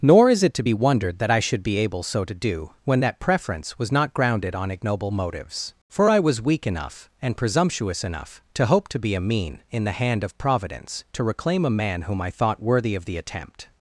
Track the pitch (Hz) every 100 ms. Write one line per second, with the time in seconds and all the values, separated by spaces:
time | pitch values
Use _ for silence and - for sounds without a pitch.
0 | 139 190 247 220 185 - 120 107 131 131
1 | 95 90 107 113 - 113 98 101 107 90
2 | - 110 92 92 110 82 78 - - 131
3 | 127 - - 185 - 85 - - 117 139
4 | 147 - 123 113 92 92 95 95 107 101
5 | 101 101 90 82 - - - _ _ -
6 | 208 214 156 113 117 156 - 85 71 -
7 | - _ 127 113 120 123 180 - 101 87
8 | 95 85 - - _ - 117 190 - -
9 | 107 95 92 113 85 - _ 117 104 90
10 | 123 110 98 - 139 127 92 65 - -
11 | - - 113 - 165 185 151 107 107 90
12 | 85 98 90 - 113 107 107 123 113 98
13 | 87 85 - 92 71 - - _